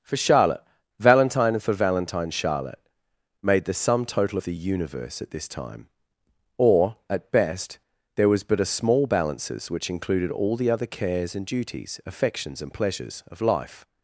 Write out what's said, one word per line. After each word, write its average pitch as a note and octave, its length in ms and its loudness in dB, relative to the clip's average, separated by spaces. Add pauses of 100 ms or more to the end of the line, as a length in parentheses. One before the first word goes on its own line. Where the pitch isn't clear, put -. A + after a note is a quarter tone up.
For - 160 -4
Charlotte, A#2+ 460 4 (360)
Valentine B2 540 6
and A2 100 -2
for A2 100 0
Valentine, F2+ 580 0
Charlotte C#2+ 480 -4 (640)
made G2 240 4
the F#2+ 80 -2
sum A#2+ 320 0
total G2+ 320 0
of F#2 120 -4
the F2 100 -6
universe E2 680 -4
at - 100 -10
this - 180 -10
time; A1+ 400 -12 (680)
or, G#2+ 400 4 (140)
at G2 220 -4
best, F#2 460 0 (380)
there G#2 120 4
was G#2 160 2
but G2+ 160 0
a F#2+ 40 2
small B2 420 0
balances D2+ 640 -4
which E2 200 -6
included F2+ 400 -2
all G#2 260 -2
the A#2+ 140 0
other A#2 160 -2
cares F2+ 480 -4
and G2 120 -6
duties, - 600 -8
affections - 560 -4
and C#2+ 100 -10
pleasures, F#2+ 540 -6
of - 140 -18
life. G2 440 -2 (180)